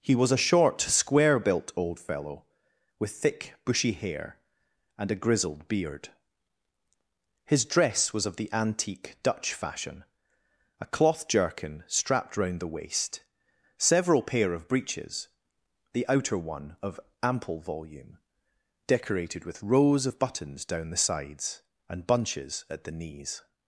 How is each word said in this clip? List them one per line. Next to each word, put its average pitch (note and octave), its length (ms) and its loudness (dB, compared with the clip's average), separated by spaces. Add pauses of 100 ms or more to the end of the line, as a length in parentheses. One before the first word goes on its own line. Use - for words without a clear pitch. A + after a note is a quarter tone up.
He C#3 140 4
was B2 160 4
a C3 60 4
short E3 440 4
square D3 580 4
built G2 360 2
old E2+ 240 -2
fellow, D2 460 -6 (520)
with G#2+ 140 -2
thick - 420 -2 (120)
bushy B2 260 2
hair, E2+ 480 -6 (580)
and G2+ 140 -4
a G#2+ 40 2
grizzled F#2 520 0
beard. E2 420 -4 (1400)
His C#3+ 200 4
dress - 460 2
was G#2 140 -2
of G2 100 -4
the A2 160 -6
antique A2 720 -2
Dutch - 320 -2
fashion, - 500 -8 (760)
a - 80 -8
cloth D#3 400 2
jerkin D#2 580 -2
strapped - 500 -2
round F2+ 240 -2
the E2+ 140 -6
waist, - 480 -6 (560)
several E3+ 460 4
pair G#2 300 2
of E2 140 -8
breeches, - 600 -4 (680)
the A#2+ 140 -2
outer C3+ 300 2
one D#2+ 440 -8
of F#2+ 180 -6 (220)
ample A#2 380 -2
volume, D#2 580 -10 (680)
decorated F#2 580 0
with - 180 -12
rows C3+ 440 4
of C3 140 -4
buttons D2 460 -6
down E2 260 -6
the E2+ 60 -6
sides, D2 680 -4 (260)
and F2 180 -10
bunches G#2 640 -2
at D#2 140 -10
the D#2+ 80 -8
knees. D#2 500 -12 (240)